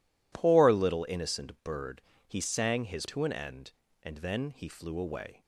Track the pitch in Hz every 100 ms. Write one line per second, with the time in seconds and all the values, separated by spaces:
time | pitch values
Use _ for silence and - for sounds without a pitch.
0 | _ _ _ - 170 165 139 104 92 85
1 | 85 87 80 - 71 - - 73 67 67
2 | _ _ _ 98 - - 113 120 113 85
3 | - 139 156 - 71 65 67 _ _ _
4 | 80 76 90 107 143 - 82 - 82 82
5 | 90 71 - -